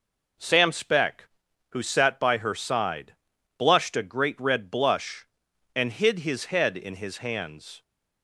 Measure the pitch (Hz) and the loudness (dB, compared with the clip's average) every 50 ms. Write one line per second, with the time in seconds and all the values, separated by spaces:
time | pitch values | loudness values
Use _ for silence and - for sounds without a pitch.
0 | _ _ _ _ _ _ _ _ - - 170 170 175 165 156 - - _ 156 143 | _ _ _ _ _ _ _ _ 0 4 6 6 6 4 2 -6 -2 _ 2 2
1 | 117 80 - - - _ _ _ _ _ _ _ _ _ - 127 117 - - 151 | 2 0 -2 -10 -20 _ _ _ _ _ _ _ _ _ -8 -6 -6 -2 2 4
2 | 135 135 - _ 135 123 123 113 107 110 98 - - - 131 117 107 92 80 76 | 4 4 2 _ 2 2 2 2 -2 -4 -4 -4 -4 -2 -2 0 0 -2 -4 -6
3 | 69 - _ _ _ _ _ _ _ _ _ _ 120 151 180 170 - - - 123 | -12 -16 _ _ _ _ _ _ _ _ _ _ 4 6 6 6 4 0 -4 -4
4 | 104 90 113 127 139 147 - - 127 135 131 120 101 90 - 123 135 135 104 87 | -6 -4 -2 -2 -2 -2 -2 -4 0 0 0 0 -2 -6 -4 0 2 2 2 0
5 | - - - - - _ _ _ _ _ _ _ _ _ _ 127 123 120 110 107 | -2 -10 -14 -16 -20 _ _ _ _ _ _ _ _ _ _ -2 -2 -2 -2 0
6 | 202 220 220 175 143 160 139 120 - - 180 180 156 113 92 90 - 98 92 90 | 0 0 0 0 -4 -6 -6 -6 -6 -4 -2 0 0 0 -2 -4 -10 -12 -10 -10
7 | 104 98 92 - 123 120 117 107 87 78 78 76 - - - - _ _ _ _ | -10 -10 -10 -8 -8 -6 -6 -6 -6 -8 -12 -18 -18 -20 -20 -20 _ _ _ _
8 | _ _ _ _ | _ _ _ _